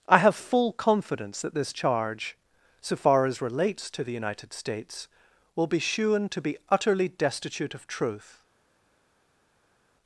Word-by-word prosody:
I 185 - +11
have 210 +1 +7
full 245 -3 +2
confidence 145 - 0
that - - -6
this 145 -4 -2
charge 110 -6 -1 0.5
so - - -2
far 135 -3 +5
as 130 -1 -3
relates 165 - -1
to 145 - -4
the 120 -2 -7
United 105 -3 -7
States - - -7 0.5
will 165 0 +1
be 170 - +1
shewn 210 +4 +1
to 180 - -5
be 150 -2 -3
utterly 195 -2 +3
destitute 145 -8 -3
of - - -15
truth. 105 -2 -5
155 Hz, 145 wpm, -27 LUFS, 125-195 Hz, 0.5 s, I